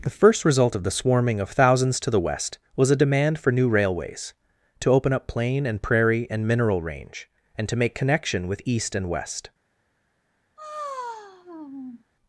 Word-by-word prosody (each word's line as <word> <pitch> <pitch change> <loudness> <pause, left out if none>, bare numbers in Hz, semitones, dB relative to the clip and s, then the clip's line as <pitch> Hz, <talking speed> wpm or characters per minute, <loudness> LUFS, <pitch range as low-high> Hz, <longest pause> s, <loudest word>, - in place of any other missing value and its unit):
The - - -3
first 210 0 +5
result 130 -7 +3
of 100 - -5
the 95 - -2
swarming 120 -4 +1
of 95 - -5
thousands 130 +2 +3
to - - -4
the - - +2
West - - -5 0.2
was 130 0 +3
a 145 - +4
demand 145 +2 +2
for 135 - +1
new 125 0 +2
railways, 100 -5 -2 0.5
to 125 - +2
open 135 +1 +3
up 130 - -2
plain 130 +4 -3
and 105 -4 -5
prairie 115 +1 +2
and 110 0 -4
mineral 115 -6 +1
range, 75 -5 -12 0.3
and 110 -1 -5
to 120 - -4
make 120 -1 -1
connection 135 - -1
with 100 +2 -7
East 115 -4 -3
and 95 -3 -4
West. 85 -2 -7
120 Hz, 165 wpm, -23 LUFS, 105-130 Hz, 0.5 s, first